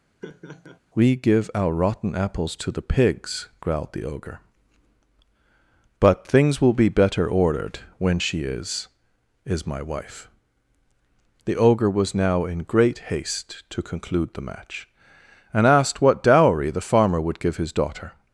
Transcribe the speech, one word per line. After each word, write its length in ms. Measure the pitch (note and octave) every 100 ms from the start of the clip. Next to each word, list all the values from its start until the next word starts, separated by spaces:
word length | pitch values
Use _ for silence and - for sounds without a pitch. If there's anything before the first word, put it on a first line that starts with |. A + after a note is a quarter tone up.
| _ _ D#3 - D3 D3+ - - _
"We 220 | - B2 B2+
give 320 | A#2 A2 G#2+
our 180 | G#2 F#2
rotten 420 | E2 F#2+ A2+ G2+
apples 400 | D#2+ G2 - D#2+ -
to 140 | -
the 120 | D#2+
pigs," 680 | - - A#2 - - - - _
growled 320 | E2+ D2+ D#2+
the 120 | -
Ogre. 360 | B1 D2 D2 C#2+ _ _ _ _ _ _ _ _ _ _ _ _ _ _ _ _
"But 280 | G2 F#2 -
things 340 | C3 D3 C#3
will 140 | B2+
be 160 | A#2+ G#2+
better 360 | G2+ G2 - E2+
ordered 520 | F#2 F2 D2 - - - _
when 220 | F#2 F2
she 260 | - E2+
is 460 | C2+ B1 - - - _ _ _ _ _
is 200 | - E2+
my 160 | D#2 C#2
wife." 480 | D2+ D2+ - - - _ _ _ _ _ _ _ _ _ _ _
The 100 | -
Ogre 340 | F#2+ A#2 A2+ G#2+
was 240 | G2 G2
now 300 | G2 F#2+ F2+
in 220 | F2 E2+
great 420 | E2 A2+ A#2 - -
haste 560 | D#2 - - - - _
to 120 | -
conclude 520 | - E2+ - F2 E2
the 80 | -
match, 480 | C2+ - - - - _ _ - - _ _
and 140 | A2 A#2
asked 340 | C#3+ C3+ -
what 220 | C3+ -
dowry 480 | A#2+ C#3+ D3+ D#2+ C#2+
the 180 | F2+ -
farmer 320 | A#2 G#2+ E2+
would 160 | D#2+ D#2+
give 200 | F2 E2
his 140 | D#2+
daughter. 420 | - C#2+ - - _ _